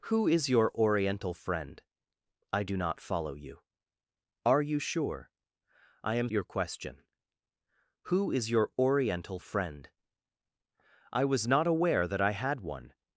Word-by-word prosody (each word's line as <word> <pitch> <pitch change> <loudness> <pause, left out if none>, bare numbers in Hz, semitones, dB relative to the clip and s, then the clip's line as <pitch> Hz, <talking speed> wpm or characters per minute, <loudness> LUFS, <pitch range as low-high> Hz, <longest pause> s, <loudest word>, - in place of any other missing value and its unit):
'Who 225 -1 +2
is 160 -4 +3
your 115 -3 +5
Oriental 100 -4 +2
friend?' 85 - -6 0.7
'I 100 +1 +1
do 100 0 -4
not 85 -3 -2
follow - - -4
you.' 70 -1 -14 0.9
'Are 140 +3 +6
you 150 0 -1
sure?' 150 +1 -3 0.7
'I 110 +1 -1
am 120 0 0
your 105 -2 +1
question.' - - -6 1.0
'Who 190 +3 +1
is 115 -4 -1
your 110 -2 +3
Oriental 120 -9 +1
friend?' 85 -8 -5 1.2
'I 125 +3 +2
was 135 -5 +1
not 140 +6 +4
aware 165 - +3
that 100 +1 -2
I 100 +1 +4
had 130 +6 -2
one. 75 -7 -10
110 Hz, 135 wpm, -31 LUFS, 95-140 Hz, 1.2 s, Are